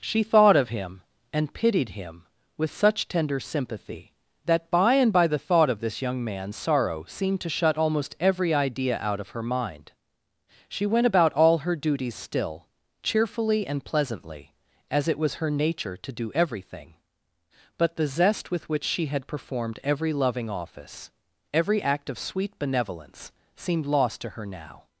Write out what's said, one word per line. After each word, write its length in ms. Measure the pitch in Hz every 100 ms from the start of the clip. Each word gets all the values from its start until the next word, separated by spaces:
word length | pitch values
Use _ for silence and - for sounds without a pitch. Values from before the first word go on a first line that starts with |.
She 200 | - 220
thought 320 | 214 220 214
of 140 | 160 120
him, 340 | 117 92 95 _ _ _
and 220 | 151 156
pitied 360 | - 233 202 123
him, 360 | 107 87 85 _ _ _ -
with 140 | 156
such 360 | - 208 214 -
tender 320 | 175 151 139
sympathy, 720 | - 156 123 110 - 87 - _ _ _
that 260 | - 165 _
by 240 | 175 208
and 180 | 269 240
by 140 | 185 170
the 100 | 147
thought 320 | - 175 147
of 100 | 107
this 220 | 113 -
young 220 | 127 127
man's 320 | 117 98 98
sorrow 500 | 107 - 147 101 80 80
seemed 320 | - 190 196
to 80 | 165
shut 280 | - 160 156
almost 380 | 160 151 143 -
every 320 | 185 180 180
idea 460 | 147 139 127 131 117
out 200 | 104 101
of 100 | 98
her 140 | 120
mind. 480 | 117 127 107 76 76 _ _ _ _ _ _ _ _
She 200 | - 208
went 180 | 226
about 280 | 240 185 165
all 260 | 147 165 165
her 160 | 156
duties 400 | 165 156 143 127
still, 500 | - - 139 92 80 _ _ _ _
cheerfully 640 | - 220 220 - 220 214 196
and 180 | 143
pleasantly, 720 | - 151 139 104 82 76 69 _ _ _ _
as 180 | 143 147
it 120 | 151
was 160 | 156
her 160 | - 156
nature 440 | 147 156 160 98
to 160 | 90 -
do 200 | 117 113
everything; 640 | 151 170 110 - 85 76 - _ _ _ _ _ _ _ -
but 180 | 170
the 120 | - 151
zest 420 | 135 185 214 -
with 180 | 175 -
which 160 | 151
she 220 | - -
had 220 | 147 143 -
performed 520 | 147 - 127 113 110
every 300 | 139 147 160
loving 360 | 147 131 120 113
office 640 | 95 85 - 73 - - _ _ _ _
every 260 | 156 170 214
act 300 | 139 147 -
of 80 | 123
sweet 400 | - 190 196 _
benevolence, 720 | 139 131 110 85 73 - - _ _
seemed 300 | - - 165
lost 340 | 143 143 120 -
to 100 | 113
her 140 | - 104
now. 380 | 90 78 - _ _